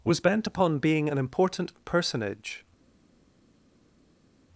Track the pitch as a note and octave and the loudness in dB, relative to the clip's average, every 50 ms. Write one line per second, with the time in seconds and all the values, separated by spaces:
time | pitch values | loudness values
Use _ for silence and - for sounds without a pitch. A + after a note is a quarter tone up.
0 | _ - E3+ - - A#2+ - A3 - G3+ - F#3 F#3+ E3+ D#3 C#3 - D#3 D#3 D#3 | _ 0 0 2 2 2 2 2 -2 -4 0 2 2 2 2 2 2 2 2 2
1 | D3+ D3+ D3 C#3 C3 C3 - - F#3 F#3 - - F3 - _ _ _ - - F3 | 0 0 0 -2 -2 -2 0 0 0 0 0 -4 -6 -8 _ _ _ -2 -2 0
2 | E3+ - - B2+ G#2+ G2+ G2 G#2+ - - - - - _ _ _ _ _ _ _ | 0 0 -4 -4 -4 -4 -6 -8 -12 -14 -14 -14 -18 _ _ _ _ _ _ _
3 | _ _ _ _ _ _ _ _ _ _ _ _ _ _ _ _ _ _ _ _ | _ _ _ _ _ _ _ _ _ _ _ _ _ _ _ _ _ _ _ _
4 | _ _ _ _ _ _ _ _ _ _ _ | _ _ _ _ _ _ _ _ _ _ _